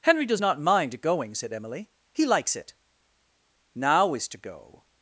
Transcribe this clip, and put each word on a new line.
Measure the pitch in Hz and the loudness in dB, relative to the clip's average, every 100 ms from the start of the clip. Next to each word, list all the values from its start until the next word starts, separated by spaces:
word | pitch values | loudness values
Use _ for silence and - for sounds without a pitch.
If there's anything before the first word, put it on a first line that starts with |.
"Henry | - 330 | 4 2
does | 247 214 | 2 0
not | 202 143 | 0 0
mind | 156 196 139 117 | 2 2 0 -4
going," | 156 175 110 | -2 0 -2
said | 107 113 | -8 -8
Emily; | 110 110 139 214 _ _ | -8 -10 -12 -14 _ _
"he | - | -2
likes | 302 190 - - | 2 2 0 -6
it | - _ _ _ _ _ _ _ _ _ _ | -10 _ _ _ _ _ _ _ _ _ _
now | 123 139 160 196 | -4 2 4 4
is | 127 - | 0 -6
to | 95 | -10
go." | 95 80 52 - _ _ | -14 -14 -18 -20 _ _